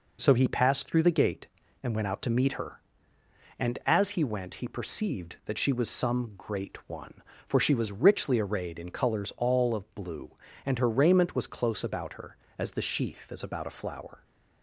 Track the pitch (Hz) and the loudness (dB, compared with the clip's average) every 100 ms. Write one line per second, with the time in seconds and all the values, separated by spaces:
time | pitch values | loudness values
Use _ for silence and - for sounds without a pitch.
0 | _ - - 120 127 - 127 139 - 160 | _ 0 4 6 4 4 4 4 2 4
1 | 160 151 110 82 - _ _ _ 127 110 | 4 4 2 0 -14 _ _ _ -4 -2
2 | 101 98 123 117 131 - 78 - _ _ | -2 -2 0 2 0 -2 -10 -12 _ _
3 | _ _ _ _ - - 120 123 - 165 | _ _ _ _ -20 -4 -4 -2 2 2
4 | 202 - 135 104 90 - 123 - - - | 2 0 0 -2 -6 -8 -8 -4 0 0
5 | 214 110 87 - - 110 - 123 117 - | 0 -4 -8 -12 -6 -2 0 2 2 2
6 | 123 123 120 98 - 101 98 - - 80 | 2 0 -4 -10 -6 -4 -4 -10 -12 -12
7 | - - - - _ 131 - 123 107 101 | -10 -18 -20 -20 _ 2 4 2 0 4
8 | 160 202 - 120 101 101 90 82 87 - | 4 4 0 0 0 -2 -4 -8 -10 -2
9 | 127 107 101 - 123 127 123 113 - - | -2 0 -4 -2 0 2 2 -2 -6 -10
10 | 90 78 67 _ - - 139 120 120 113 | -8 -8 -10 _ -20 -10 -4 0 2 4
11 | 156 185 175 131 - - 120 110 110 90 | 4 4 2 -2 -4 -2 -2 0 -2 -4
12 | 82 - - - _ - - - - - | -6 -10 -16 -18 _ -6 -6 -4 -4 -2
13 | 123 - - 101 98 82 78 - 98 67 | -4 -6 -12 -8 -6 -6 -8 -8 -8 -8
14 | - - _ _ _ _ | -14 -18 _ _ _ _